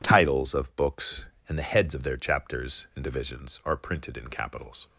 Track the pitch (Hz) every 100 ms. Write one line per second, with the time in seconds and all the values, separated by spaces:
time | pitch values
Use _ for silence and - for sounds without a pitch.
0 | - 104 78 67 65 69 65 - 71 -
1 | - - - _ - 76 76 107 85 67
2 | 67 64 - 69 - 64 62 - - 67
3 | 65 65 65 62 64 - 78 78 - 80
4 | - 58 55 - 55 - - - -